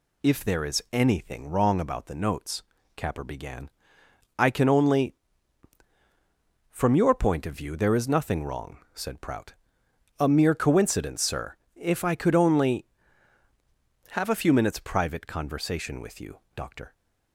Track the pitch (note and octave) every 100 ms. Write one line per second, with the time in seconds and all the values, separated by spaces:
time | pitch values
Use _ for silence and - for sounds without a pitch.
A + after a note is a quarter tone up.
0 | _ _ C#3+ C#3 - E2+ D2 - - A#2+
1 | B2+ F2+ - A#1+ C2 F#2 G#2 F#2+ D2+ A#1+
2 | - D2 G#2 D#2+ - - _ _ _ -
3 | D2+ - C#2 C#2+ C#2+ B1+ C#2 _ _ _
4 | _ _ _ - B2+ - C3+ C#3 C#3+ C#3
5 | B2+ _ _ _ _ _ _ _ _ _
6 | _ _ _ _ _ _ _ - B2 C#3
7 | C4 B3+ A2+ E2 D#2+ C#2 C#2+ D#2 G#2 A#2
8 | B2 D3+ - E2+ D2 B1+ G1+ - _ -
9 | - B1+ - - - _ _ _ _ _
10 | _ _ C#3 D3 D#3 D#3 D3 E3 G3+ G2
11 | D2 B1 - C#2 A1 - _ - E3+ E3+
12 | F3 E3 F3 E3+ E3+ D3+ C3+ A#2+ - _
13 | _ _ _ _ _ _ _ _ _ _
14 | _ - G3 A3 F3 C3+ A2 - - G2
15 | E2+ E2 - E2 D2 D2+ - E2 - C2
16 | A1+ - G1+ - _ - - - - _
17 | _ _ _